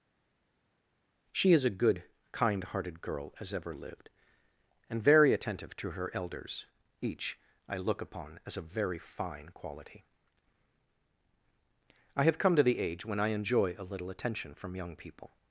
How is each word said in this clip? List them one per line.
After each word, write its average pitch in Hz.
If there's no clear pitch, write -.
"She 190
is 139
a 120
good, 101
kind 101
hearted 85
girl 76
as 98
ever 85
lived, 71
and 117
very 147
attentive 101
to 95
her 90
elders, 85
each -
I 98
look 98
upon 80
as 104
a 85
very 92
fine 80
quality. 76
I 135
have 156
come 180
to 147
the 123
age 85
when 104
I 104
enjoy 104
a 92
little 92
attention 92
from 92
young 87
people. -